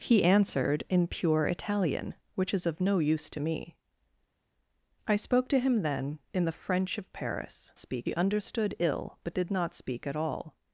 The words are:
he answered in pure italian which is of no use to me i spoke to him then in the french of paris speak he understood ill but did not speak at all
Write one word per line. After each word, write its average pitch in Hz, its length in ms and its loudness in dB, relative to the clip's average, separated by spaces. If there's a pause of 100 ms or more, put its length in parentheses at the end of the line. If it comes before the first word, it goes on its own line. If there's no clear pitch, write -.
he 226 220 4
answered 175 640 4
in 180 160 4
pure 156 400 0
italian 185 680 -2 (180)
which 185 220 -2
is 180 100 -2
of 165 160 -2
no 196 160 2
use 156 320 0
to - 100 -8
me 160 380 -4 (1300)
i 214 100 2
spoke 254 320 2
to 269 100 4
him 247 220 2
then 143 380 -2 (160)
in 180 100 2
the 165 80 0
french 185 460 -2
of - 160 -12
paris - 640 -8
speak - 300 -6
he - 120 -2
understood 202 640 0
ill - 420 0
but 165 100 -4
did 180 160 0
not 180 260 -2
speak - 300 -6
at 143 120 -4
all 151 400 -4 (160)